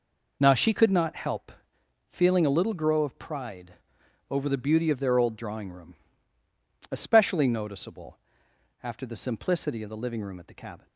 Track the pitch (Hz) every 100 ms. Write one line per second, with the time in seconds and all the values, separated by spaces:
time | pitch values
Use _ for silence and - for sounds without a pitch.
0 | _ _ _ _ 139 131 - 208 220 190
1 | 165 - 143 110 - - _ _ _ _
2 | _ - 180 185 151 143 208 185 156 156
3 | 147 _ - 143 120 92 90 - _ _
4 | _ _ _ 139 139 135 135 160 165 131
5 | 135 123 120 110 113 107 98 90 82 87
6 | _ _ _ _ _ _ _ _ - 131
7 | - 226 214 170 135 117 104 98 - 87
8 | 76 - _ _ _ _ _ _ 123 -
9 | 120 113 131 113 - 175 - 117 104 107
10 | 120 113 101 90 85 - 107 87 _